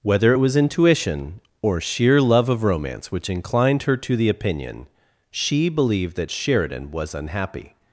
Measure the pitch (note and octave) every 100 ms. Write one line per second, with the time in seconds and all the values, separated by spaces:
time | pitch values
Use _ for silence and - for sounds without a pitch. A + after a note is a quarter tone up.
0 | G#2 G2+ A2+ C3 C3+ C#3 C#3+ - E3+ D#3
1 | - D2 C#2 F#2+ _ _ A2 E2+ - -
2 | A#2+ C#3+ B2+ A#2 B2 A#2 A2 E2 C#2 A1+
3 | - F2+ - F2+ - A#2+ C3 C#3 - C3
4 | - A#2+ A2 G2+ G#2+ D#2 B1+ A1+ - _
5 | _ _ _ - - C#3+ E3+ D#3 B2+ G2+
6 | F2+ F2+ D#2+ - - B2 D#2 B1+ D2 D#2+
7 | D#2 D#2 D2+ G2 F#2+ - - _ _